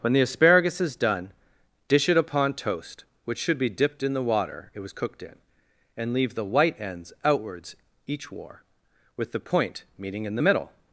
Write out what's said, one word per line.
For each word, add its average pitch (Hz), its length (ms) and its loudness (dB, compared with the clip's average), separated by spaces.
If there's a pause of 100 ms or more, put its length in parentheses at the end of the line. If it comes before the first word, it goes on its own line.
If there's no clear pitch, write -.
When 117 120 0
the 135 80 6
asparagus 170 600 4
is 156 140 -4
done, 95 360 -2 (560)
dish 143 220 4
it 170 80 4
upon 143 380 0
toast, - 500 -6 (200)
which 117 120 -4
should 156 220 -2
be 127 100 2
dipped 131 320 -2
in 135 120 -2
the 131 100 -2
water 92 500 -2
it 110 60 -12
was 98 140 -10
cooked - 280 -6
in, 80 140 -14 (600)
and 117 160 -4
leave 123 220 0
the 107 100 -6
white 131 380 0
ends 90 320 -10 (100)
outwards 107 520 -2 (320)
each 143 240 -8
war, 87 320 -16 (520)
with 117 160 -4
the 113 80 -4
point 127 460 -2 (140)
meeting 98 260 -6
in 104 100 -6
the 120 60 -2
middle. 143 320 2 (220)